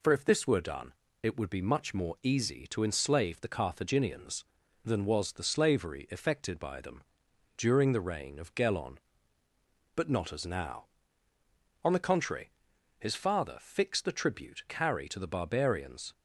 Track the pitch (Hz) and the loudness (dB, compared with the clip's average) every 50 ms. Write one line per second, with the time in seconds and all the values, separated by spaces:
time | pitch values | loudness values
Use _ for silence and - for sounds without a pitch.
0 | - 156 147 135 - - - - - 139 113 92 80 - 71 65 60 62 - _ | 6 6 4 6 6 4 4 4 4 2 2 2 2 -2 -8 -8 -8 -12 -18 _
1 | _ _ _ _ - 110 - 117 107 87 - 95 90 104 139 156 - - - 95 | _ _ _ _ -2 -2 0 0 -2 0 0 0 2 2 2 2 0 -4 -4 -2
2 | 90 82 82 _ - 127 135 139 113 - 69 - - - - - 110 107 - - | -2 -2 -4 _ 0 2 2 2 0 -2 -6 -10 -12 -6 -2 0 0 0 2 0
3 | - - 143 143 107 85 82 - - - - - 107 90 82 - 90 - 131 139 | 2 2 2 2 2 0 -4 -6 -8 -6 -2 0 0 -2 0 -4 -2 0 2 2
4 | 131 92 65 - - - - - - _ _ _ _ _ _ _ _ 113 113 104 | 2 0 -4 -8 -10 -10 -10 -10 -10 _ _ _ _ _ _ _ _ 0 0 0
5 | 101 101 110 104 95 - - - 87 - - 147 156 160 143 117 - 82 71 69 | 2 2 2 2 0 -2 -6 -6 -4 -2 2 4 4 4 4 2 0 -6 -10 -10
6 | 71 - - - - 160 151 - - - 90 82 76 71 67 67 67 - 60 62 | -10 -10 -12 -4 -2 -2 -2 -2 -4 -8 -6 -6 -8 -10 -10 -10 -12 -14 -16 -16
7 | - _ _ _ _ _ _ _ _ _ _ - - 117 123 139 139 135 127 110 | -20 _ _ _ _ _ _ _ _ _ _ 0 2 4 6 6 6 4 2 2
8 | 87 90 85 76 69 67 71 73 85 - _ - 120 113 101 85 69 64 67 - | 0 -2 -6 -6 -8 -12 -12 -12 -14 -8 _ 2 2 2 2 0 -2 -8 -14 -16
9 | _ _ _ _ _ _ _ _ _ _ _ _ _ _ _ _ _ _ _ - | _ _ _ _ _ _ _ _ _ _ _ _ _ _ _ _ _ _ _ -2
10 | 165 156 135 104 85 - 80 76 - 87 87 90 87 69 60 - - _ _ _ | 0 2 2 0 0 -2 -8 -8 -6 -4 -2 -2 -4 -4 -8 -12 -14 _ _ _
11 | _ _ _ _ _ _ _ _ _ _ _ _ _ _ _ _ - 165 180 180 | _ _ _ _ _ _ _ _ _ _ _ _ _ _ _ _ 2 2 2 2
12 | - - 185 180 - - 82 64 - - _ _ _ _ _ _ _ _ _ _ | 4 2 2 2 2 -2 -6 -6 -8 -14 _ _ _ _ _ _ _ _ _ _
13 | - 107 - - - 190 208 196 143 - 62 - - - - - 196 - - - | -4 -4 -4 0 0 2 2 2 0 -2 -6 -16 -18 -4 0 0 0 0 0 -2
14 | - 185 - - - 160 - - - - - - - - - - 160 160 120 78 | -2 -2 -4 0 -2 -2 -2 -2 -14 -14 -14 -16 -14 -12 -4 -2 0 0 0 -2
15 | 67 - - 98 92 82 - 90 87 80 117 127 139 135 107 78 67 65 64 60 | -4 -6 -6 -8 -6 -4 -2 -4 -2 -2 0 2 2 2 2 0 -4 -10 -12 -12
16 | - - - _ | -14 -14 -14 _